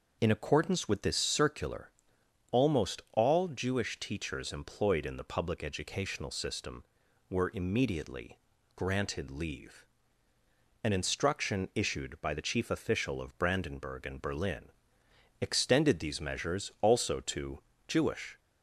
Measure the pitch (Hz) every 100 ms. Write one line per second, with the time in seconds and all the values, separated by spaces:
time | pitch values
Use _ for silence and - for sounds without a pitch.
0 | _ _ 110 107 - 147 165 180 - 101
1 | - - - - 147 - 71 - - _
2 | _ _ _ _ _ 120 147 139 98 -
3 | _ - 120 165 185 127 123 127 101 -
4 | - 101 - 67 - 73 71 - 104 82
5 | 69 65 - - 87 82 76 - 85 -
6 | 95 - 69 - 71 - - 62 - _
7 | _ _ _ 92 90 - 90 107 123 82
8 | - 62 60 - _ _ _ - 92 98
9 | 101 - 67 69 82 67 - - _ _
10 | _ _ _ _ _ _ _ _ 113 98
11 | - - 143 151 - 101 95 - 101 -
12 | 67 78 78 76 - 117 113 92 - 110
13 | - 67 65 - 87 95 82 69 69 65
14 | 69 67 71 71 95 67 - _ _ _
15 | _ _ _ _ 101 - - 127 151 90
16 | 76 71 73 67 82 95 - - 107 120
17 | - 67 - - 69 67 _ _ - 160
18 | 123 - - - _ _